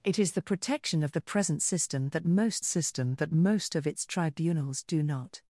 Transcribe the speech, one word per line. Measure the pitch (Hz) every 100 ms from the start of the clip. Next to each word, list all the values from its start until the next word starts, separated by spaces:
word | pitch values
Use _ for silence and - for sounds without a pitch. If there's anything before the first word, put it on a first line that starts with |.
It | - 190
is | 190
the | -
protection | - 190 - 285 - 160
of | 147
the | 160
present | - 202 190 147
system | - 175 - 139 135
that | 160
most | 170 185 226 -
system | - 180 151 - 127
that | 131 151
most | 160 185 208 -
of | 165 147
its | - -
tribunals | - 160 143 165 165 139 135
do | - 160
not. | 151 135 123 - _